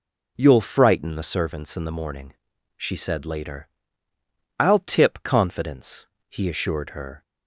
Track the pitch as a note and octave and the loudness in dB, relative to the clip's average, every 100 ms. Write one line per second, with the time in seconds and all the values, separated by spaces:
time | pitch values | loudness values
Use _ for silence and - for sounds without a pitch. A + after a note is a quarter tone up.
0 | _ _ _ - C#3 A#2+ - - A#2+ F#2+ | _ _ _ 4 6 6 4 4 6 6
1 | D#2+ D#2 - F#2 D#2+ D#2 D2+ - E2 D#2+ | 0 -6 -4 -2 -2 -4 -8 -6 -6 -6
2 | D#2 C#2 C2+ _ _ _ _ _ - F2+ | -8 -10 -14 _ _ _ _ _ -8 -6
3 | - D#2+ D#2 D#2 D2+ C#2+ - _ _ _ | -4 -6 -4 -8 -8 -12 -16 _ _ _
4 | _ _ _ _ _ - D3+ G#3 - - | _ _ _ _ _ -2 2 2 0 2
5 | C#3+ - - B2+ F2+ - D#2+ C2+ - - | 2 0 0 2 2 -2 -8 -8 -12 -14
6 | - _ _ - F#2 D#2+ - D#2 C#2+ D2 | -16 _ _ -6 -4 -4 -4 -4 -6 -12
7 | C2+ C#2 _ _ | -12 -14 _ _